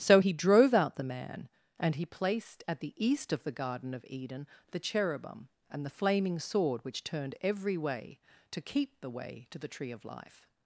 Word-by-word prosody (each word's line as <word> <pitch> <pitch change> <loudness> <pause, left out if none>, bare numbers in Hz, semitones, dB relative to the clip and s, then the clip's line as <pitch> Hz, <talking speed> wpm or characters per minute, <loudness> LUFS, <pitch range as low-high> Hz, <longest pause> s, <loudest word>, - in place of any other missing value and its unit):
So 195 -1 +11
He 195 0 +6
drove 205 - +8
out 180 -9 +5
the 140 - -5
man; 125 -1 -8 0.3
and 160 -3 0
He 170 +1 -4
placed 200 +7 -3
at 165 - -4
the 150 -2 -7
east 280 - +1
of 155 - -2
the 150 - -3
garden 130 0 -6
of 125 - -11
Eden 130 +2 -9 0.2
the 180 - -4
cherubim, 170 - -2 0.2
and 145 -1 -6
the - - -7
flaming 195 -1 +1
sword 150 - 0
which 130 - -6
turned 140 -4 -5
every 195 -1 -1
way, 140 -7 -5 0.3
to - - -6
keep 275 -1 -3
the 130 - -9
way 120 -1 -11
to - - -12
the 150 - -9
tree 135 -4 -8
of 115 -4 -12
life. - - -15
155 Hz, 205 wpm, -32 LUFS, 130-195 Hz, 0.3 s, So